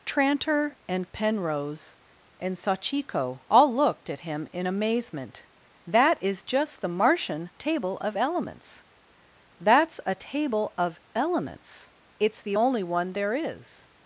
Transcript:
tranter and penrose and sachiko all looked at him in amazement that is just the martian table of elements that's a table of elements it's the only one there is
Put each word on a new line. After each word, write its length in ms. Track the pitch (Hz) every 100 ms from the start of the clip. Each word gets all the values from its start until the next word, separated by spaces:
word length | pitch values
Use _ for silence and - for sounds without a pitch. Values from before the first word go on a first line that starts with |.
tranter 720 | - - 269 285 - 294 294 - -
and 240 | 185 180
penrose 840 | - 214 220 170 147 143 151 - - _ _ _ _
and 160 | 185
sachiko 880 | 185 - 190 - 277 277 170 127 131 _
all 240 | 220 262
looked 360 | 233 285 - -
at 120 | 139
him 260 | 165 151 156
in 140 | 175
amazement 800 | 180 196 214 233 233 151 123 - - _ _ _
that 320 | - 214 285 -
is 220 | 190 190
just 380 | - 262 302 -
the 60 | 180
martian 640 | 175 226 349 - 156 175 _
table 400 | 294 320 185 190
of 180 | 214
elements 680 | 208 269 349 165 - - - - _ _ _ _ _ _ _
that's 400 | 180 254 320 -
a 100 | -
table 580 | 190 - 285 302 214 214 -
of 220 | 175 165 _
elements 760 | 214 311 339 135 - - - - _ _ _
it's 220 | 214 -
the 160 | 208
only 280 | 202 247 240
one 300 | 175 175 180
there 200 | 190 202
is 560 | 254 320 98 120 - - _